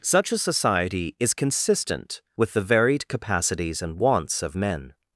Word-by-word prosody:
Such 190 +4 +3
a 230 - 0
society 90 - 0
is 120 -1 +2
consistent 150 +8 -1 0.2
with 115 -1 0
the 110 - +1
varied 115 +8 +3
capacities 85 0 -2
and 85 -1 -8
wants - - +2
of - - -7
men. 90 -9 -4
105 Hz, 150 wpm, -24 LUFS, 90-140 Hz, 0.2 s, Such